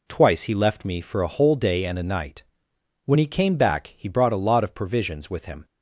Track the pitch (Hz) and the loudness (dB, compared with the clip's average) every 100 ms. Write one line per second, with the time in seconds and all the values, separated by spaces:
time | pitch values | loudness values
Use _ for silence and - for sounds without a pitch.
0 | _ - 139 85 - 101 107 - 101 87 | _ 4 4 4 -2 2 0 0 -6 -6
1 | - 104 87 - 147 147 104 90 92 90 | -4 -4 -4 2 2 2 0 0 -2 -4
2 | 87 95 71 - _ _ _ _ _ _ | -4 -4 -6 -14 _ _ _ _ _ _
3 | - 151 151 - 196 160 117 73 - _ | 0 2 2 0 0 2 2 2 -8 _
4 | 104 123 123 104 101 117 104 - 98 120 | -4 0 0 2 2 2 0 -6 -4 -2
5 | 92 76 - 87 - 76 - _ | -2 -8 -8 -10 -10 -14 -16 _